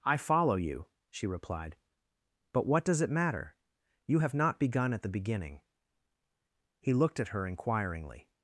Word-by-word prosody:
"I 145 - +4
follow 155 -2 +4
you," 85 -6 -4 0.2
she - - -5
replied; 85 -3 -7 0.8
"but - - +2
what 155 +5 +3
does 175 -3 +3
it 160 - +2
matter? 165 +1 -1 0.5
You 160 +4 +4
have 150 -2 +1
not 155 +2 +3
begun 125 -2 +2
at 110 - -5
the 95 -2 -5
beginning." 95 -9 -4 1.2
He 130 - +1
looked 150 +2 +3
at 115 - -2
her 95 -3 -3
inquiringly. 90 -5 -4
120 Hz, 155 wpm, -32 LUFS, 95-155 Hz, 1.2 s, I